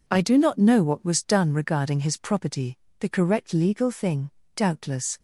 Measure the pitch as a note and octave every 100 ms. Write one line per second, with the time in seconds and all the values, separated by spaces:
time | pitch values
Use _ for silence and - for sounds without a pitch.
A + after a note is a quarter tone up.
0 | _ F#3+ F3+ C4 D#4 - G#3 B3 D3+ D3
1 | F3 E3 - G3+ E3 D3 D3+ D#3 C#3 C#3+
2 | D3+ - - G#3 D3+ - B2+ C3 _ _
3 | G3+ - F3 A3 - E3 F3 G#3 B3+ -
4 | F#3+ C#3+ C#3+ _ _ - G3 D#3 - C3
5 | - -